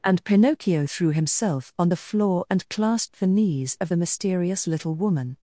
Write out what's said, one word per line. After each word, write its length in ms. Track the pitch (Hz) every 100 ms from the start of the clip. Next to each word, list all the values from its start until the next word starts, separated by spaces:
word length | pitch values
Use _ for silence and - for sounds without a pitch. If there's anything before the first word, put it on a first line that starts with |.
And 200 | 196 180
Pinocchio 640 | - 202 247 311 - 160 143
threw 260 | - 165
himself 640 | 156 156 - 214 135 - -
on 120 | 175
the 80 | 175
floor 500 | - 208 208 180 -
and 180 | 190 -
clasped 500 | - 214 226 - -
the 80 | 190
knees 500 | 196 208 139 131 -
of 100 | 160
the 80 |
mysterious 720 | 170 175 - 196 180 175 190 175
little 260 | 160 165
woman. 440 | 160 208 156 123 131 _